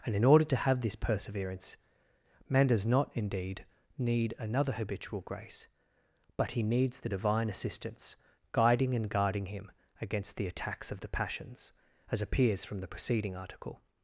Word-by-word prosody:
And 115 - -1
in 100 - +2
order 155 +5 +10
to 145 -3 +2
have 130 0 +2
this 110 -3 -1
perseverance 100 -4 -3 0.7
man 135 0 +6
does 115 -5 +3
not, 130 +5 +3
indeed, 95 -4 -4 0.3
need 120 -2 +1
another 130 +4 0
habitual 110 -3 -5
grace, - - -9 0.7
but - - +1
he 115 - 0
needs 125 +4 +2
the 115 - -5
Divine 105 +2 +1
assistance 95 - -3 0.4
guiding 120 +3 +5
and 110 -3 -1
guarding 100 -1 +1
him 100 0 -9 0.3
against 100 -1 -3
the 100 - -2
attacks 90 -2 -4
of - - -8
the - - -8
passions, - - -4 0.4
as - - 0
appears 105 -1 +2
from 100 - -6
the 95 - -7
preceding 105 -6 -1
article. 95 -1 -11
110 Hz, 160 wpm, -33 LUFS, 100-125 Hz, 0.7 s, order